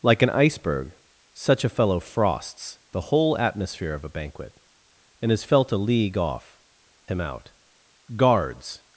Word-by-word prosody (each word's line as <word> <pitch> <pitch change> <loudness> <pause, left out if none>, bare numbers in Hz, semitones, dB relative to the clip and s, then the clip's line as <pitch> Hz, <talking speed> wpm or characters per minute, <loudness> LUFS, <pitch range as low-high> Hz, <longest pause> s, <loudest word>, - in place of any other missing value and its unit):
Like 115 -2 +5
an 125 - +7
iceberg, 130 - +1 0.4
such - - +2
a - - +2
fellow 100 -7 +1
frosts - - -3
the - - -4
whole 155 +1 +2
atmosphere 95 -7 -3
of 75 -1 -9
a 75 - -10
banquet, 75 +1 -11 0.6
and 115 -1 0
is 110 -1 +1
felt 130 +3 +3
a 110 - +1
league 105 -1 0
off - - -5 0.5
Him 90 -1 -3
out. 70 -8 -8 0.7
Guards!" 120 -6 +2
110 Hz, 145 wpm, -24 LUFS, 85-120 Hz, 0.7 s, an